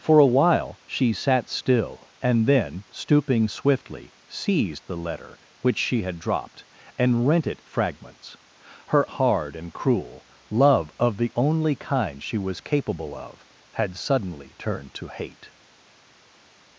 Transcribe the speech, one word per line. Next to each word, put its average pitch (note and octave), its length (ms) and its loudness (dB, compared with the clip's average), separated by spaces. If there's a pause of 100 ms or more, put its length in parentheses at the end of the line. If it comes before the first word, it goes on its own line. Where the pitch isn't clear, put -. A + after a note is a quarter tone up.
For D#3 160 6
a D3 80 10
while B2+ 580 2
she A#2+ 300 0
sat B2+ 340 2
still, G2+ 600 -2 (140)
and A#2 240 4
then, G2 420 2
stooping C3 580 0
swiftly, - 640 -2 (140)
seized A2+ 600 -2
the F2 100 -6
letter, E2 400 -8 (240)
which B2 160 0
she - 240 -2
had F2+ 160 -4
dropped, E2+ 480 -6 (320)
and B2 300 2
rent D#3+ 180 2
it E2 180 -6
fragments. D2+ 720 -6 (520)
Her D3 200 2
hard E2+ 520 0
and E2+ 160 -10
cruel; - 540 -2 (240)
love A2 480 2
of A#2 180 0
the A#2 180 -2
only D#3 400 0
kind F#2 480 -4
she - 140 -6
was F#2+ 240 -4
capable E2+ 540 -4
of B1+ 320 -14 (260)
had F#2+ 240 -2
suddenly F2 640 -4
turned D2+ 340 -6
to - 160 -12
hate. - 440 -12 (1300)